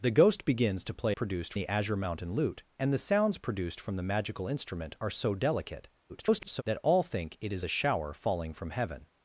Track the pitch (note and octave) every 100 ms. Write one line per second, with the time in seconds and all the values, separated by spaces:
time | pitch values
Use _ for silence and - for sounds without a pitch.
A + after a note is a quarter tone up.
0 | A#2+ A2+ F#3+ G3+ - A#2+ A2+ F#2+ - -
1 | A2+ G2+ G#2+ F2+ E2+ G2+ F#2 G2+ G2+ G2+
2 | F#2 E2 E2+ A2 C3+ - _ - C3+ C3+
3 | - G3+ G#3+ F#3 - G2 F2 - - F#2+
4 | F#2 G#2 G#2+ G#2 F#2+ C#3+ - F2 D#2 -
5 | G#2+ - A2 G2 C3 A#2+ - D2+ - _
6 | _ B2+ - A3 - - - G#2+ - F#3
7 | D#3+ F#2+ E2 - G#2+ F#2+ F2+ - C#3+ G2+
8 | D2+ D2 - F2+ E2 D2+ E2 G2 G#2 C#2
9 | - _